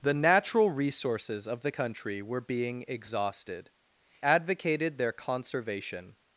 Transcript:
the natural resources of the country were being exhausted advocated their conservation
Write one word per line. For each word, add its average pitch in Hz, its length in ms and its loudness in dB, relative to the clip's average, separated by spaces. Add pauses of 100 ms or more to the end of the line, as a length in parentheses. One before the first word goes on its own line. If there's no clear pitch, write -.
the 143 120 4
natural 190 560 6
resources 120 760 -2
of 117 140 -4
the 143 100 0
country 113 520 -4
were 117 180 -4
being 123 480 -4
exhausted 101 840 -4 (520)
advocated 160 760 2
their 117 140 0
conservation 110 1000 -6 (220)